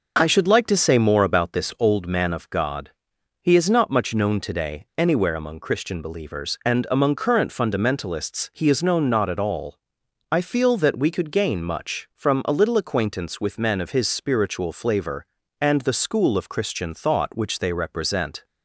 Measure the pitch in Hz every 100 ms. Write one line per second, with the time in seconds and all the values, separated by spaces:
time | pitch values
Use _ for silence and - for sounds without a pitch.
0 | _ - 170 - 175 226 233 196 - 127
1 | 110 104 95 87 85 90 - - 113 104
2 | 87 90 87 82 - 87 76 71 69 _
3 | _ _ _ _ - 175 170 233 214 131
4 | 113 113 104 104 - 85 76 76 - -
5 | 175 139 90 80 78 78 - 110 - 87
6 | 80 82 76 76 73 - 123 120 - 131
7 | 139 143 - 233 143 - 113 98 117 139
8 | 98 80 - - - - 151 135 175 170
9 | 139 113 95 90 104 82 73 _ _ _
10 | _ _ _ 165 175 240 247 233 151 -
11 | 151 165 156 190 196 92 85 82 - -
12 | - _ 147 135 - 147 214 233 - 131
13 | 107 98 85 - 104 - 113 98 87 135
14 | 110 - - 123 98 - 87 - 117 104
15 | 78 71 - _ _ _ 147 147 131 120
16 | - 220 170 95 - - 107 - 85 82
17 | 151 127 76 - 107 - 92 87 82 82
18 | 80 98 76 - _ _